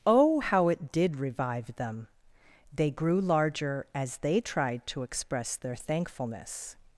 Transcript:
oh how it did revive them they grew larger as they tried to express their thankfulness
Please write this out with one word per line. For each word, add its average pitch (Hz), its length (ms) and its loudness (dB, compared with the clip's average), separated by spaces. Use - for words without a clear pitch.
oh 294 340 6
how 185 320 4
it 165 240 -2
did 165 240 2
revive 123 580 -4
them 113 320 -6
they 151 160 2
grew 165 320 2
larger 156 720 0
as 135 260 -4
they 165 200 2
tried 127 480 -2
to 135 160 -6
express - 540 -6
their 123 180 -8
thankfulness - 1000 -6